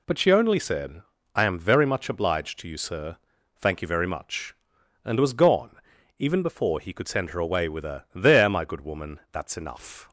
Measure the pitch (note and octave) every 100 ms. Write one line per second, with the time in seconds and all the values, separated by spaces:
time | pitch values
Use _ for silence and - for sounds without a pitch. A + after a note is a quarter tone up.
0 | - E3+ F#3+ G3 A#3 G3 - D#2 C#2 E2
1 | _ _ _ - G#2+ F2 E2+ C3+ C#3 C3+
2 | - G2 G2 D#2 D2+ - F2 D#2 - E2
3 | D2+ E2+ _ _ _ _ G2+ F2 E2 E2+
4 | F2+ D#2+ - - - _ _ _ _ _
5 | - A#2 C#3 A#2+ E3+ F2+ A#2 - _ _
6 | _ _ C#3 F#3 E3+ - G#2 D#2 - -
7 | - G#2+ E2+ F2 E2 F2+ E2 D#2 D2+ C#2
8 | _ F2+ A#2 C#3+ G#2 F#2 D#2+ D#2 C#2+ D2+
9 | D2+ C#2+ _ D#2 - - D#2 A#1+ - -
10 | -